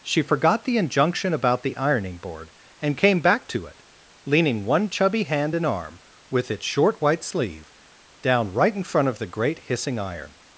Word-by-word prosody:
She -, -, +1 dB
forgot -, -, +2 dB
the 250 Hz, -3 st, +1 dB
injunction 170 Hz, -, +1 dB
about 125 Hz, -4 st, +1 dB
the 135 Hz, -, -4 dB
ironing 120 Hz, -11 st, -1 dB
board 80 Hz, -1 st, -13 dB, 0.3 s
and 145 Hz, -2 st, -1 dB
came 195 Hz, -3 st, +5 dB
back 180 Hz, +8 st, +3 dB
to -, -, -5 dB
it, -, -, -22 dB, 0.4 s
leaning 145 Hz, -8 st, +2 dB
one 200 Hz, -, +2 dB
chubby 195 Hz, +4 st, +1 dB
hand 150 Hz, -2 st, -1 dB
and 170 Hz, -2 st, -1 dB
arm, 90 Hz, -, -5 dB, 0.3 s
with 125 Hz, -3 st, -1 dB
its 105 Hz, -, -5 dB
short 150 Hz, +9 st, +2 dB
white 155 Hz, +2 st, +2 dB
sleeve, 80 Hz, -10 st, -5 dB, 0.5 s
down 120 Hz, -7 st, +1 dB
right 205 Hz, -, +3 dB
in 195 Hz, -, -4 dB
front 150 Hz, -6 st, +1 dB
of 120 Hz, -, -5 dB
the -, -, -6 dB
great 115 Hz, -, -2 dB
hissing 125 Hz, 0 st, -4 dB
iron. 90 Hz, -5 st, -9 dB
140 Hz, 185 wpm, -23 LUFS, 110-170 Hz, 0.5 s, came